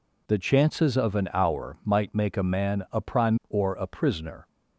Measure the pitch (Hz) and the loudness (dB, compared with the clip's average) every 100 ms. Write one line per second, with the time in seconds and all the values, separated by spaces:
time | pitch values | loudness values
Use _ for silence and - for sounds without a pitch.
0 | _ _ - 107 - 135 151 - 156 123 | _ _ -2 -2 2 4 4 2 0 2
1 | 113 101 92 92 90 71 64 - - 104 | 0 0 0 2 0 0 -6 -8 0 2
2 | 104 107 104 - 92 92 98 101 - 110 | 2 -2 -2 0 0 0 0 -2 -4 -6
3 | - 123 113 113 _ 104 98 92 95 - | -2 0 2 0 _ -2 -2 -2 -8 -2
4 | 151 85 80 76 - _ _ | -2 -2 -8 -14 -20 _ _